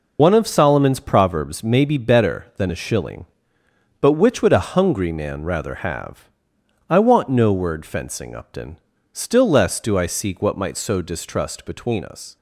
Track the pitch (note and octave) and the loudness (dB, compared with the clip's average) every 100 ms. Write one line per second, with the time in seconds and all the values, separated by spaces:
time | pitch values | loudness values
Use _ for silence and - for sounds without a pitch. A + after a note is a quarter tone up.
0 | _ - D#3 A3+ A3 - D3 C#3+ C#3 C3 | _ 2 4 4 2 2 4 4 2 0
1 | - A2 F#2+ E2 C#2+ - A2+ B2 C#3+ D3 | 0 2 2 0 -6 -6 0 0 2 -2
2 | A2+ A#2+ G2 A#1 - - F#2+ E2+ - A2+ | 2 2 2 -4 -12 -4 -4 -4 -4 -4
3 | C2+ G1+ F2 _ _ _ _ _ _ _ | -4 -12 -18 _ _ _ _ _ _ _
4 | C#3 D3+ A3 - G#3+ A#2 - F#3 F#3+ B2+ | 2 4 2 4 2 2 2 0 2 0
5 | F2 D#2+ D2 C#2+ D#2+ E2+ C#2 - F#2 B1 | -2 -4 -6 -6 -4 -4 -4 -8 -6 -8
6 | G1+ - _ _ _ _ _ _ _ F#3+ | -12 -18 _ _ _ _ _ _ _ 2
7 | A3+ A#3 - B2 A2 F#2+ F2 D#2+ - E2 | 4 2 2 2 2 2 -2 -6 -8 -10
8 | B1+ - A#1+ A#1 - C2+ A#1+ E2 _ _ | -8 -12 -12 -14 -14 -14 -14 -16 _ _
9 | _ - - A#3 B3+ C3+ F2 - - G2 | _ -14 0 2 4 4 2 -2 -2 -2
10 | F2 - G#2 F2+ G#2 - F#2 - - F#2+ | -2 -4 -6 -2 -4 -2 -6 -8 -4 -4
11 | E2 E2 - F#2+ D2 - - E2+ A#2 A2 | -4 -10 -6 -6 -6 -10 -14 -10 -6 -6
12 | B1 - - _ | -8 -16 -20 _